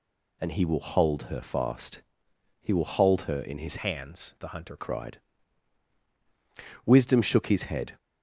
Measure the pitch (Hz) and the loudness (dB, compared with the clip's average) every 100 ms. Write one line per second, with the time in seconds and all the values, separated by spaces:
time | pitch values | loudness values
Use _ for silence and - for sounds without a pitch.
0 | _ _ _ _ 85 80 85 76 - - | _ _ _ _ -6 -2 0 0 0 2
1 | 80 73 - 64 - 71 60 58 - - | 2 0 -6 -8 -6 -4 -4 -6 -10 -12
2 | _ _ _ _ _ _ - 92 80 - | _ _ _ _ _ _ -2 0 0 4
3 | 95 95 - 71 52 73 78 - 101 76 | 4 4 0 -6 -6 -8 -6 -4 -4 -6
4 | 67 85 - _ - 85 82 80 - 57 | -12 -12 -14 _ -12 -12 -14 -12 -6 -6
5 | 57 - _ _ _ _ _ _ _ _ | -8 -16 _ _ _ _ _ _ _ _
6 | _ _ _ _ _ - - - - 131 | _ _ _ _ _ -20 -20 -8 6 6
7 | 123 123 - 110 - 101 - 71 62 - | 8 4 4 2 2 0 0 -6 -6 -12
8 | _ _ | _ _